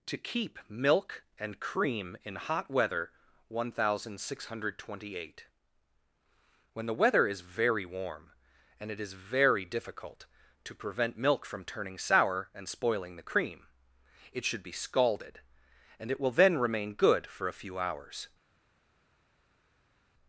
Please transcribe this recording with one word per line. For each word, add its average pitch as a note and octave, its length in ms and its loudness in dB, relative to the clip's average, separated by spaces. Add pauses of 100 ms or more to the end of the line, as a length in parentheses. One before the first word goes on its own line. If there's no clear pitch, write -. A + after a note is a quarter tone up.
TO - 120 -4
KEEP - 500 -6
MILK C#3 560 2 (160)
AND G#2 200 -6
CREAM A2+ 640 -2
IN G2 120 -8
HOT D#3+ 360 -4
WEATHER. F#2 400 2 (380)
One A2+ 220 -2
thousand G#2 500 0
six - 240 -8
hundred G#2+ 340 -6
twenty G#2 340 -10
eight. E2 340 -12 (1200)
When A2+ 140 -6
the A2+ 80 -2
weather F3 340 4
is G2+ 140 -4
very G2+ 420 0
warm, F2 480 -6 (480)
and G#2 100 -8
it G#2+ 80 -6
is G2+ 140 -6
very G#2 540 2
difficult - 600 -8 (380)
to - 100 -12
prevent A2+ 440 -2
milk C3 280 2
from F#2+ 200 -10
turning F#2+ 320 -8
sour G2 560 4
and G2 160 -10
spoiling F#2+ 480 0
the E2 120 -14
cream, F#2+ 380 -2 (640)
it B2 140 -6
should G2+ 180 -4
be F2+ 80 -12
scalded, A#2 680 0 (580)
and A2+ 100 -8
it C3 100 -2
will C3 120 2
then E3+ 280 8
remain A2 340 0
good G#2+ 340 6
for - 220 -4
a F2 40 -6
few F#2 240 -10
hours. E2 520 -4 (2000)